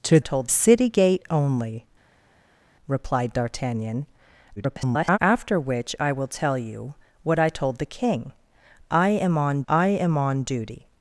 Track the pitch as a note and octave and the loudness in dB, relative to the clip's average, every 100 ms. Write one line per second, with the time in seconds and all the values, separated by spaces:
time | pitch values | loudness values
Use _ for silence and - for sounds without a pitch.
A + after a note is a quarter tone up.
0 | - D#3+ - C3+ B2 - - A#3 B3 A3 | 6 4 4 -6 -2 2 4 6 4 4
1 | F#3 F#3 - D#3+ C#3+ B2+ A2+ A2+ _ _ | 4 2 0 0 2 0 -4 -8 _ _
2 | _ _ _ _ _ _ _ _ - C3+ | _ _ _ _ _ _ _ _ -4 -4
3 | - C3 B2 B2+ A#2+ - C3 A2+ A2 A#2 | -2 -2 0 -2 -4 -4 -4 -4 -4 -6
4 | C#3+ _ _ _ _ G2+ C3+ - C3 B2 | -8 _ _ _ _ -8 -8 -4 0 0
5 | E3 G3 F#3 A#3 - F#3 C3+ B2 A#2+ - | 2 2 2 2 0 -2 -2 -4 -6 -4
6 | D3 C3+ C3+ - D3+ C3 A2+ G#2+ A#2+ - | -2 -2 -6 -2 -2 -2 -6 -10 -12 -14
7 | _ _ D#3 E3 D#3+ - C3+ B2+ D3+ - | _ _ -2 0 0 0 -4 -4 -10 -4
8 | B3 D3 C#3+ - _ _ _ - - D#3+ | -2 -2 -6 -18 _ _ _ -20 -2 2
9 | F#3+ G#3 F#3 D#3+ C#3+ C#3+ C3 D#3 F#3+ G3+ | 2 2 2 2 0 -2 0 2 2 2
10 | F3 D3+ C#3 C3+ B2+ B2+ A2 - _ _ | 0 2 0 -2 -2 -4 -6 -12 _ _